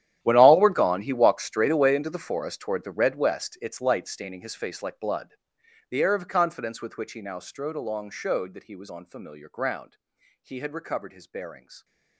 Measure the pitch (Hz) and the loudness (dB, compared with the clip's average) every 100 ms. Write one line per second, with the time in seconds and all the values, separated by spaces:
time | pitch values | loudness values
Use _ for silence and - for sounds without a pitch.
0 | _ _ 117 120 131 165 202 165 95 92 | _ _ 4 10 10 10 6 4 2 2
1 | 117 123 113 - - 110 120 156 135 139 | -4 6 6 4 -4 0 2 4 4 4
2 | 156 165 - 87 80 - - 95 95 87 | -2 -10 -6 -4 -4 -8 -6 -4 -4 0
3 | 123 143 131 69 - - 117 - 127 104 | 0 2 -2 -2 -10 -10 -12 -4 0 0
4 | - - 98 92 110 - 101 87 95 _ | -2 -12 -10 -12 -14 -10 -10 -8 -10 _
5 | 107 87 - _ _ _ _ _ _ 127 | -4 -4 -8 _ _ _ _ _ _ -2
6 | 175 202 180 185 170 - 113 113 117 - | -2 -2 -2 0 0 -2 -10 -8 -12 -10
7 | 107 117 101 92 - - 143 156 113 107 | -10 -10 -10 -10 -12 -10 -8 -6 -6 -6
8 | 104 - 196 135 92 92 - 95 101 87 | -8 -10 -4 -4 -4 -12 -16 -16 -14 -16
9 | 90 90 87 76 78 - 131 90 58 _ | -16 -16 -16 -16 -16 -6 -6 -6 -12 _
10 | _ _ _ _ _ 127 147 156 - 123 | _ _ _ _ _ -10 -8 -10 -8 -8
11 | 98 92 - 101 87 69 64 - _ _ | -8 -18 -14 -12 -12 -14 _ -20 _ _
12 | _ | _